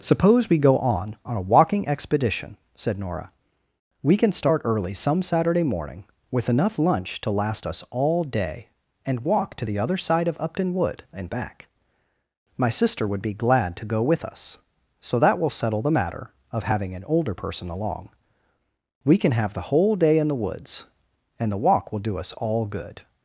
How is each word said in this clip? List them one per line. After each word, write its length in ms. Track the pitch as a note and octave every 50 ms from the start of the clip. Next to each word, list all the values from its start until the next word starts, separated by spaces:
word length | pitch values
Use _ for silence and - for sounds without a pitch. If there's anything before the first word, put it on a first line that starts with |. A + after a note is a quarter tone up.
"Suppose 480 | - - D#3+ - - G3 A#3 B3 A3+ -
we 80 | F3
go 220 | D#3 C#3+ C#3 C3 -
on 360 | - B2+ G#2+ F2+ F#2 G#2+ G#2 _ _
on 140 | - A#2+
a 100 | G2+ F2+
walking 400 | F#2 A2+ C3+ D#3 - G3+ G3+ -
expedition," 680 | - C#3+ - - - D3 D3 C3+ G#2 - - - - G#2+ _ _ _ _
said 240 | - - A#2+ G2+
Nora. 340 | G2 G2+ F2+ E2+ D#2+ D#2 - _ _ _ _ _ _ _ _ _ _ _ _ _ _
"We 160 | - C3+ F#3
can 140 | G#3 A#3 G#3+
start 320 | D#3+ - - - D#3+ D3+ -
early 300 | A#2+ A2 A2 F2+ F2 G2+
some 260 | - - - D3+ F#3
Saturday 400 | F3+ - F3 D#3+ E3 E3+ E3+ F3
morning, 440 | E3+ C#3 G2+ E2+ D#2 C#2+ C2+ F#2+ - _ _ _ _ _
with 180 | B2 B2 - -
enough 300 | A#2+ B2+ E3+ A3 - -
lunch 420 | D3+ F3+ D#3+ F#2+ F2+ - - -
to 80 | - A#2
last 380 | G2+ G2+ G#2 G#2+ A2 - -
us 160 | E2+ E2 - - _
all 320 | - B2 C3+ D3+ E3 F3 E3
day, 460 | C#3 - A2 F#2 D#2+ D#2 - - _ _ _ _ _ _ _ _
and 140 | C#3 C3 A#2
walk 340 | A2+ D#3 G#3 G3 - - -
to 100 | - B2
the 140 | G#2+ G2+ G2+
other 200 | G#2 C3+ F#3 F#3
side 280 | - - E3 E3 E3+
of 140 | E3+ D3+ -
Upton 340 | D#3 D#3+ - - F#3 F3+ F3+
Wood 300 | F#3 E3 F2+ - - - _
and 160 | - G2 F#2+ E2+
back. 400 | F#2+ B2 G#2+ - - _ - _ _ _ _ _ _ _ _ _ _ _ _ _ _ _ _ _ _
My 140 | - B2+ A#2+
sister 360 | A#2+ - A#3 A3+ - - A2+
would 180 | G2 G2+ G2
be 120 | - A2 G2+
glad 420 | G#2 A#2+ A#2 C3 B2+ G2+ F2 E2+ -
to 80 | -
go 180 | G#2 A2+ A2 A#2
with 200 | C3+ E3 - -
us, 340 | - - - - - - _ _ _ _ _ _ _ _ _
so 180 | - - - A#2
that 220 | C3+ F#3+ G#3+ F3+
will 100 | E3+ C#3+
settle 320 | - - - A2+ G#2+ G#2+
the 80 | A#2 D3
matter 420 | E3 C3+ F#2 E2+ - - - - _ _ _ _
of 120 | - A2+ G2
having 300 | - G#2+ G2+ G2+ F#2 F#2
an 100 | F#2 F#2+
older 280 | - D#3 E3+ D#3+ C3+
person 380 | F2+ - - F2+ - - F2+ F2
along. 400 | E2+ F#2+ G#2+ G#2 E2 - - - _ _ _ _ _ _ _ _ _ _ _ _ _ _ _ _ _ _ _
We 100 | C3+ E3
can 160 | G#3 - D#3+
have 220 | A#2+ A2+ A2 G2+ -
the 140 | G2 F2+
whole 280 | - C#3 D#3 F#3+ G#3+ A3
day 220 | F3+ E3+ D#3 D#3
in 100 | D#3+ D3+
the 80 | D3+ D3
woods, 480 | B2 G#2+ F2+ E2 D#2 - - - - - _ _ _ _ _ _ _ _ _ _ _
and 100 | A#2 A2
the 140 | G2+ G2 A#2+
walk 300 | F3 G3 G#2+ - - -
will 60 | G#2+
do 180 | G2+ A2+ G2
us 160 | E2 - - -
all 320 | - A#2+ A2 A2 A#2 A2
good. 360 | G2+ G#2+ F#2 C#2+ - - - - _ _ _